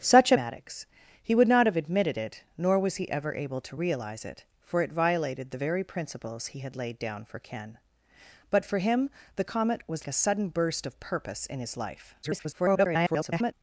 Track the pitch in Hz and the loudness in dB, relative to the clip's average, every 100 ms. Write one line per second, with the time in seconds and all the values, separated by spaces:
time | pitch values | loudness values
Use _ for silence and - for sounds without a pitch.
0 | - 247 254 196 120 - - - - _ | 10 8 8 4 2 -6 -14 -16 -16 _
1 | - - - 226 233 247 226 165 151 190 | -20 -16 2 6 8 8 6 2 0 0
2 | 170 113 110 - _ - 180 190 190 185 | 0 -2 -6 -10 _ -2 2 2 2 -2
3 | - 147 151 - 143 131 - 139 175 135 | -4 -4 -4 -6 -6 -6 -8 -4 -2 -2
4 | 107 110 92 - _ _ _ 175 160 156 | -4 -10 -12 -14 _ _ _ -2 0 0
5 | 170 175 143 131 131 127 143 180 185 - | 2 2 -2 -6 -8 -4 -2 -2 -4 -8
6 | 151 - 113 113 - 139 131 131 120 117 | -8 -10 -10 -8 -10 -8 -10 -6 -8 -6
7 | 113 104 104 107 - 117 107 110 _ _ | -8 -8 -10 -14 -12 -12 -12 -16 _ _
8 | _ _ - - _ 202 - 202 196 247 | _ _ -20 -20 _ -2 0 -2 2 0
9 | 277 - - - 185 226 226 233 - 160 | 0 -6 -12 -6 -4 0 0 -2 -4 -8
10 | - 135 202 202 196 170 165 - 139 _ | -4 0 0 0 -2 0 0 -2 -8 _
11 | - 170 - 101 - 135 117 131 107 - | -6 -6 -4 -10 -8 -6 -6 -6 -8 -8
12 | - - - - 156 - 180 190 190 160 | -20 -12 -6 -6 -6 0 2 4 4 2
13 | 170 156 - 165 233 - | 2 0 0 -2 -2 -2